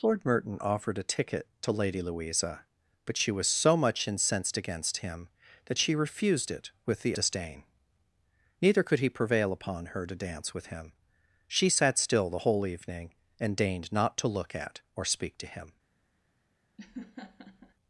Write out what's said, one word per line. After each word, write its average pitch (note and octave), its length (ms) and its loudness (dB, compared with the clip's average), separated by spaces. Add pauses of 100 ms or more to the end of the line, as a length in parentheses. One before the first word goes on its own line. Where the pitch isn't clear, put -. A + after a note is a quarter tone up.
Lord A3 220 2
Merton A2 360 2
offered G#2 360 0
a G2 60 -4
ticket - 440 -2 (140)
to A#2+ 100 0
Lady G2 300 0
Louisa; E2 640 -4 (400)
but - 140 -4
she - 140 0
was F#2+ 160 0
so - 280 6
much C3 320 2
incensed G2 480 -2
against F2 420 -4
him, E2+ 300 -8 (380)
that B2+ 120 -2
she - 160 2
refused D#3 560 0
it - 220 -10 (140)
with A2+ 160 0
the A2 140 0
disdain: E2+ 500 -4 (960)
neither G3 200 6
could C#3+ 200 2
he C3+ 80 2
prevail G#2+ 420 2
upon F2+ 360 -6
her F2+ 200 -6
to F#2+ 80 -8
dance E2+ 380 -6
with F2 140 -8
him; D#2+ 260 -10 (560)
she - 200 4
sat C#3 300 4
still G2+ 300 4
the E2+ 180 0
whole G2+ 180 4
evening, F2 480 -8 (280)
and G#2+ 160 0
deigned F#2 340 0
not G#2+ 280 2
to B2+ 100 0
look G2 260 -4
at - 240 -8 (160)
or F#2+ 80 -6
speak - 360 -4
to - 80 -12
him. E2 260 -14 (2250)